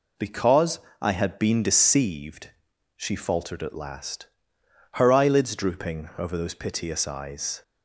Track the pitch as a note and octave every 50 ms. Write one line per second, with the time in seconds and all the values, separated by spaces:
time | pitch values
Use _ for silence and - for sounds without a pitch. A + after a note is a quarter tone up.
0 | _ _ _ _ G#2+ G2+ - - - A#2 C3 D3 E3+ E3 - - _ _ _ _
1 | - G#2 G2 F2 G2 F#2 - - A2 G#2+ A2+ A#2 G#2 F#2+ - - - - - C#3
2 | C3 G2 E2 D2 D2 D#2 - - - - _ _ _ _ _ _ _ _ _ _
3 | - - G#2 - - - F2+ E2+ E2 - F2 D#2+ D#2+ - - D2+ D2+ C#2+ C#2 -
4 | - - - - - _ _ _ _ _ _ _ _ _ _ _ _ _ - -
5 | B2+ B2 B2+ C3+ C#3 C#3+ C#3 C#3 C3 B2 - - G2 F#2+ F2 - - F2 D#2+ D#2
6 | D#2 - - - F2+ E2 F2+ E2+ E2+ E2 - _ - F#2+ - - - E2 D#2+ -
7 | - D#2+ C#2+ C#2 C#2 C#2+ C#2+ D2+ - - - - _ _ _ _